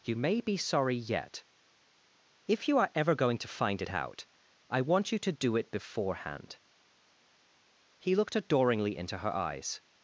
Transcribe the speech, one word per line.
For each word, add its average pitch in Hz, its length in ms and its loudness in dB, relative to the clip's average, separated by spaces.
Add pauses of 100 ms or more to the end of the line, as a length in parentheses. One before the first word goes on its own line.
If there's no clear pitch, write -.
You 113 120 -2
may 156 280 0
be 202 160 -2
sorry 131 400 0
yet. 110 480 -4 (1000)
If 226 220 0
you 285 100 4
are 208 160 4
ever 156 200 4
going 123 240 2
to - 100 -8
find 101 340 0
it 87 100 -4
out, 67 360 -6 (420)
I 131 120 0
want 175 300 0
you 220 80 0
to 185 140 -2
do 123 260 0
it 113 140 -2
beforehand." 95 880 -6 (1400)
He 185 160 2
looked 208 200 0
adoringly 123 600 4
into 90 220 -6
her 101 140 -2
eyes. 76 480 -6 (220)